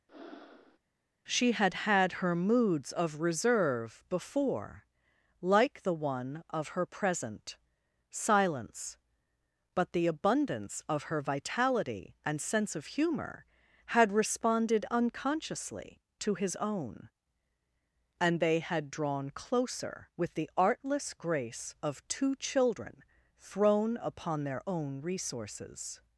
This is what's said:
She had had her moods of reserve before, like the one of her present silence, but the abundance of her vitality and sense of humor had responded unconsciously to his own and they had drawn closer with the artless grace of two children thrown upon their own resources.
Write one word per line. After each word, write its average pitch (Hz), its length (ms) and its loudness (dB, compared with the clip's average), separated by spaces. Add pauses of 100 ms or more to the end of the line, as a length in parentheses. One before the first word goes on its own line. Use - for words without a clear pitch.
(1300)
She 247 240 2
had 196 220 2
had 190 380 4
her 175 240 0
moods 196 560 2
of 151 280 -2
reserve 165 880 0
before, 170 760 -2 (560)
like 208 420 4
the 185 100 2
one 143 580 -2
of 156 180 -2
her 180 180 -2
present - 720 -4 (540)
silence, 185 840 0 (800)
but 180 180 2
the 170 140 2
abundance 160 840 0
of 151 160 0
her 151 160 0
vitality 147 920 -2 (100)
and 151 160 0
sense 220 360 0
of 147 100 -6
humor 285 580 -2 (420)
had 226 260 6
responded 226 760 2
unconsciously 240 1080 -2 (220)
to 208 140 0
his 190 220 -2
own 190 520 -6 (1080)
and 170 220 2
they 165 200 4
had 156 280 -4
drawn 139 400 -4
closer - 880 -4
with 170 160 -2
the 156 240 -4
artless 269 560 2
grace 143 680 -4
of 147 260 -6
two 269 280 0
children - 680 0 (340)
thrown 208 640 2
upon 156 460 -4
their 135 240 -2
own 147 320 -2
resources. - 1000 -8 (180)